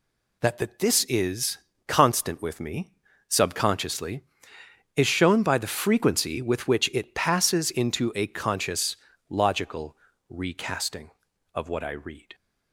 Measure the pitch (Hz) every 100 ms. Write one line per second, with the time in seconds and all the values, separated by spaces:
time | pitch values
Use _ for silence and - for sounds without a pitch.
0 | _ _ _ _ 117 - 117 - 214 240
1 | - 120 92 101 127 - _ _ - -
2 | 131 - - 85 82 - 78 107 190 _
3 | _ _ _ - 90 - 110 92 87 -
4 | 82 127 _ _ - - - _ _ -
5 | 135 - 170 220 185 135 107 - 202 226
6 | 135 82 85 78 78 123 - 117 - 123
7 | - - - 175 - 170 156 - 120 -
8 | 120 101 104 - 110 98 - 87 - -
9 | _ _ _ 95 101 95 90 82 76 _
10 | _ _ _ 85 92 85 - 92 - 87
11 | 76 _ _ _ _ - 82 85 76 73
12 | 80 76 _ - _ _ _